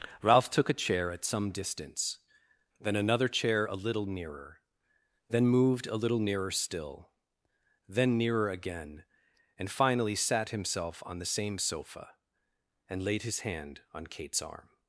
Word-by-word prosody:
Ralph -, -, +7 dB
took -, -, +2 dB
a -, -, +5 dB
chair 90 Hz, -1 st, 0 dB
at 85 Hz, 0 st, -11 dB
some 105 Hz, -3 st, -1 dB
distance; 95 Hz, 0 st, -4 dB, 0.6 s
then, 105 Hz, -1 st, -2 dB
another 115 Hz, +5 st, +3 dB
chair 115 Hz, -3 st, +2 dB
a 100 Hz, -, -7 dB
little 105 Hz, +1 st, -3 dB
nearer; 90 Hz, -4 st, -10 dB, 0.7 s
then, 120 Hz, +1 st, +3 dB
moved 125 Hz, 0 st, +4 dB
a 110 Hz, -, -4 dB
little 115 Hz, +1 st, +1 dB
nearer 100 Hz, -2 st, -1 dB
still; -, -, -3 dB, 0.8 s
then, 125 Hz, +3 st, +3 dB
nearer 115 Hz, -2 st, +2 dB
again, 85 Hz, -4 st, -9 dB, 0.5 s
and 95 Hz, +2 st, -6 dB
finally 120 Hz, -6 st, +2 dB
sat 110 Hz, +3 st, +2 dB
himself 85 Hz, -6 st, -4 dB
on 90 Hz, -, -9 dB
the 90 Hz, -, -9 dB
same 105 Hz, 0 st, -1 dB
sofa, -, -, -4 dB, 0.8 s
and 95 Hz, 0 st, -6 dB
laid 105 Hz, +3 st, -1 dB
his 115 Hz, -2 st, -2 dB
hand 75 Hz, -4 st, -8 dB
on -, -, -11 dB
Kate's -, -, -3 dB
arm. -, -, -14 dB
105 Hz, 150 wpm, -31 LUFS, 95-115 Hz, 0.8 s, Ralph